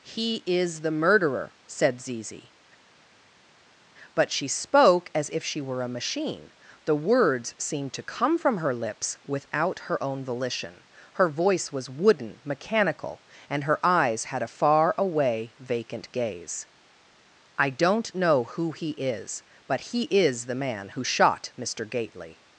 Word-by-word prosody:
"He 225 Hz, 0 st, -3 dB
is 180 Hz, -3 st, 0 dB
the 160 Hz, -, -1 dB
murderer," 160 Hz, -, +3 dB
said 125 Hz, -1 st, +1 dB
Zizi, 120 Hz, -5 st, -10 dB, 1.6 s
but -, -, +3 dB
she 140 Hz, -, -1 dB
spoke 185 Hz, -, +5 dB
as 150 Hz, -1 st, -1 dB
if 160 Hz, 0 st, -4 dB
she 155 Hz, -, -3 dB
were 130 Hz, -2 st, -5 dB
a 120 Hz, 0 st, -6 dB
machine. 290 Hz, -, -4 dB, 0.3 s
The 155 Hz, -, +3 dB
words 150 Hz, -, +3 dB
seemed 140 Hz, -5 st, -4 dB
to -, -, -6 dB
come 295 Hz, +9 st, 0 dB
from 285 Hz, -9 st, +2 dB
her 150 Hz, -6 st, 0 dB
lips 115 Hz, -2 st, -4 dB
without 140 Hz, +5 st, -3 dB
her 170 Hz, -, -2 dB
own 135 Hz, -1 st, -4 dB
volition; 125 Hz, 0 st, -5 dB, 0.3 s
her 185 Hz, -3 st, +4 dB
voice 175 Hz, +3 st, +1 dB
was 130 Hz, -1 st, -7 dB
wooden, 145 Hz, -, +2 dB
mechanical, 160 Hz, -, -1 dB, 0.3 s
and 145 Hz, 0 st, -2 dB
her 150 Hz, -1 st, +3 dB
eyes 160 Hz, -11 st, +4 dB
had 130 Hz, -2 st, -5 dB
a 115 Hz, -, -2 dB
far 155 Hz, +6 st, +4 dB
away, 135 Hz, -12 st, 0 dB
vacant 120 Hz, -3 st, -6 dB
gaze. 115 Hz, -8 st, -5 dB, 0.9 s
"I 140 Hz, -1 st, +5 dB
don't 180 Hz, -, +1 dB
know 170 Hz, -9 st, +4 dB
who 165 Hz, +7 st, -4 dB
he 155 Hz, +1 st, -6 dB
is, 135 Hz, -3 st, -5 dB, 0.2 s
but -, -, -3 dB
he 240 Hz, -1 st, -1 dB
is 130 Hz, -11 st, +3 dB
the 125 Hz, -, -4 dB
man 125 Hz, -8 st, -5 dB
who 130 Hz, -, -7 dB
shot 125 Hz, -, +3 dB
Mister 115 Hz, -, -5 dB
Gately." 115 Hz, 0 st, -8 dB
145 Hz, 150 wpm, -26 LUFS, 125-180 Hz, 1.6 s, spoke